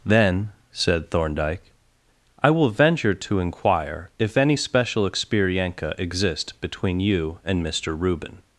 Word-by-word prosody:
"Then," 105 -1 +4 0.2
said 85 -9 0
Thorndyke, 80 -2 -3 0.7
"I 130 - +7
will 150 -5 +4
venture 145 -2 +4
to 95 +3 -3
inquire 90 -2 -1
if 110 -1 -2
any 140 +2 +5
special 125 -7 +1
experienca 95 -3 -1
exist 90 -1 -2
between 90 -2 -3
you 90 -3 -1
and 95 -3 -1
Mister 80 0 -3
Reuben." 90 -1 -4
95 Hz, 125 wpm, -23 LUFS, 85-110 Hz, 0.7 s, I